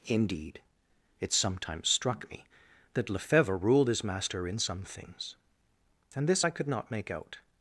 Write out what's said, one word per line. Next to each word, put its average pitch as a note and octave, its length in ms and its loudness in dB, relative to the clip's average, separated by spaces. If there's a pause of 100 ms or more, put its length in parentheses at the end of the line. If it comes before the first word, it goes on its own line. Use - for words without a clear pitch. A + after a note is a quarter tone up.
Indeed, F#2 560 0 (580)
it - 140 -2
sometimes F#2 560 -2
struck - 400 -2
me - 160 -16 (480)
that - 160 -2
Lefebvre G2 480 2
ruled B2 300 6
his A2+ 160 0
master F#2 440 -4
in F2+ 100 -4
some F#2+ 260 -4
things; - 520 -14 (800)
and C#3+ 120 0
this F#3 180 4
I E3+ 80 2
could D#3 160 -4
not C3+ 240 -2
make G#2+ 200 -4
out. - 280 -8 (220)